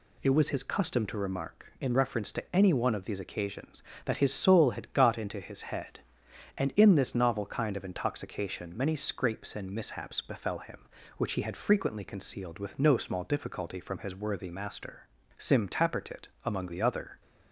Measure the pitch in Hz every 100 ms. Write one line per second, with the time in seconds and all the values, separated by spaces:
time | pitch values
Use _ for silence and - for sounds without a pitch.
0 | _ _ 135 139 143 135 - - 175 120
1 | 110 107 95 92 82 _ - - 131 123
2 | 131 120 104 - - 180 202 135 123 107
3 | 95 98 92 - 101 - - - - -
4 | - - 135 - - 185 139 107 - -
5 | 123 113 104 104 - 104 - 98 85 -
6 | _ _ _ - - - 139 - 214 160
7 | 127 120 123 107 104 - 110 95 92 90
8 | 104 - - - 101 - 85 95 147 151
9 | - - 123 113 - 107 95 104 - -
10 | - - - 95 101 87 - - - -
11 | - - 113 - 113 - - 208 147 107
12 | 98 101 - - 90 87 98 - 151 123
13 | - 92 90 147 - - 85 92 - 95
14 | 101 95 107 98 92 90 101 - - -
15 | - _ _ - - 131 101 - 165 104
16 | - - - _ 113 101 90 85 117 80
17 | 76 - _ _ _